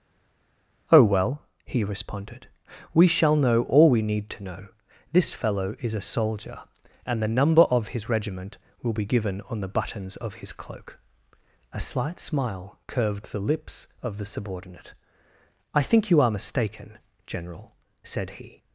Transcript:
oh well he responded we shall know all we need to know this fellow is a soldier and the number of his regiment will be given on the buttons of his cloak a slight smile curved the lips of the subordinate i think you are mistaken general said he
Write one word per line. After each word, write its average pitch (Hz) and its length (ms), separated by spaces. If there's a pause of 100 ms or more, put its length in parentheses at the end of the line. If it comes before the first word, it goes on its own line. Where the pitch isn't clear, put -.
(880)
oh 143 140
well 101 380 (240)
he 117 180
responded - 640 (460)
we 170 140
shall 156 280
know 120 280
all 151 260
we 113 120
need 107 280
to - 140
know 92 240 (440)
this 180 220
fellow 101 460
is 113 140
a 104 60
soldier 110 640 (440)
and 117 160
the 110 60
number 147 360
of 123 240
his - 200
regiment 104 500 (240)
will 113 120
be 104 120
given 107 460
on 107 100
the 95 140
buttons 98 440
of - 180
his - 160
cloak - 480 (720)
a 104 80
slight 135 400
smile 104 680
curved 104 460
the 107 80
lips - 480 (140)
of 104 160
the 104 80
subordinate 92 680 (800)
i 143 80
think 220 280
you 160 100
are 123 100
mistaken - 680 (280)
general 85 480 (300)
said - 280
he - 300 (120)